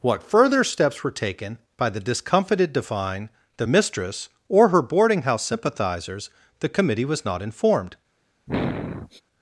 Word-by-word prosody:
What 120 Hz, -3 st, 0 dB
further 255 Hz, +4 st, +5 dB
steps 145 Hz, -9 st, 0 dB
were 140 Hz, -, -2 dB
taken 110 Hz, +2 st, -7 dB, 0.2 s
by 125 Hz, -2 st, 0 dB
the 110 Hz, -, -7 dB
discomfited 180 Hz, -, 0 dB
divine, 100 Hz, 0 st, -4 dB, 0.3 s
the 115 Hz, -, -3 dB
mistress, 210 Hz, -, 0 dB, 0.2 s
or 220 Hz, +2 st, +7 dB
her 180 Hz, -2 st, +5 dB
boarding 195 Hz, -, +2 dB
house -, -, 0 dB
sympathizers, 90 Hz, +2 st, -5 dB, 0.3 s
the -, -, -2 dB
Committee 115 Hz, +3 st, 0 dB
was 155 Hz, +2 st, -4 dB
not 90 Hz, +2 st, -4 dB
informed. 110 Hz, -, -1 dB
125 Hz, 135 wpm, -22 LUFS, -, 0.3 s, or